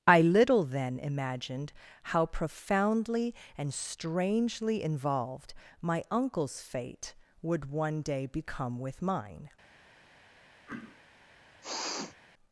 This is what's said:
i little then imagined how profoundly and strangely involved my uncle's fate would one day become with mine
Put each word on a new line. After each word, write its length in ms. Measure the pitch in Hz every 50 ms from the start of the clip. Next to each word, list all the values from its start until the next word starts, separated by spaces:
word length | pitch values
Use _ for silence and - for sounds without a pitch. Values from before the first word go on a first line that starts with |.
| _
i 140 | - 175 170
little 420 | 165 170 180 208 240 240 254 220 165
then 340 | 131 127 139 131 127 127
imagined 760 | 131 - 143 143 139 135 131 127 127 - - 131 131 143 147 - - - - - -
how 240 | - - - 170 165
profoundly 1080 | 165 - - 165 156 - - - - 202 196 202 208 220 226 220 233 233 233 233 240 233 - - - -
and 160 | - 147 143
strangely 1080 | 131 - - - - - - 165 160 180 180 190 214 226 233 233 - - 220 220 220 202
involved 720 | - 156 156 135 131 147 139 131 117 127 131 135 - - - - - - - -
my 240 | - 170 165 165 - _
uncle's 500 | 202 233 262 262 - 180 147 131 - -
fate 540 | - - - 131 123 127 120 _ - - - - - _ _ - -
would 280 | 160 170 160 143 135
one 300 | 143 156 156 156 156 156
day 240 | 143 - 143 135 135
become 540 | 135 - 160 156 - - - 135 123 123 120
with 240 | 131 135 135 - 175
mine 480 | 185 190 151 104 104 85 80 - 147 - _ - - - - - - - - - - - - - - - - - - - - - - - - - - - - - - - - - - - - - - - - - - - - - - - - - - - - - - - _ - _